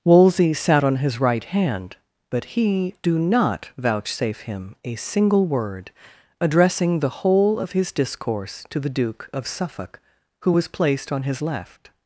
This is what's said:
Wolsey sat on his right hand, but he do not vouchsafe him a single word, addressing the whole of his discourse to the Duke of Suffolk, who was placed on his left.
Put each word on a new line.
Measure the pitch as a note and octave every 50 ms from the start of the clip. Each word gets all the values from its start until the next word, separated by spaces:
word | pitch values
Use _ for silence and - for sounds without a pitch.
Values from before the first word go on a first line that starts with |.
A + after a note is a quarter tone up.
| _
Wolsey | E3+ E3+ F3+ F#3 F#3+ F3+ - F3 D#3+
sat | D#3 - - E3 D#3 D3 C#3
on | C3+ C3+
his | B2+ C#3 C#3+ A#2 A#2
right | C3+ B2 A#2+ A2+ -
hand, | - F3 G3+ G3 D3 A2 F#2 F#2 F2+ - _ _ _ _ _ _ _
but | - A#2+ - - -
he | A#3 A3+ G#3 G3 F#3+ F#3 F3+ - _ -
do | F3 E3 D#3+
not | E3 F3 A3 B3 G#3 B2+ F#2+ - - - _
vouchsafe | - B2 A#2+ A2 G#2 - - - - B2+ A2+ G#2+ -
him | - A#2+ G#2 F#2+ F#2 G2 G#2+ _ -
a | B2 A#2
single | - - - - G3+ G#3 G#3 G3+ G3 F#3+
word, | E3+ D3 B2 A2 G#2 F#2+ F#2 F#2 - _ _ - - - _ _ _ _ _
addressing | F3 E3 D3 E3+ F3 F#3 - - F#3 F3 E3+ D#3+
the | C#3+ C3 - -
whole | - F#3+ F#3+ G3 G3+ G#3 G#3+
of | G#3+ A3+ - -
his | F#3 F#3 -
discourse | - - C3+ - - _ - B2 A2 G#2 G2 F#2+ - - - -
to | - D#3
the | C3+
Duke | C#3+ B2+ C3 B2 A2+ A2 _ - - -
of | C3 B2
Suffolk, | - - - F#3 E3 - - F#2+ - - - _ _ _ _ _ _ _ _ -
who | F#3
was | F3 E3+ E3 -
placed | - - F3+ D3 C#3 C3+ - -
on | C#3+ C3+ C3+
his | C#3 C3+ -
left. | D3 E3 D3+ - B2 - - _ _ - _ _ _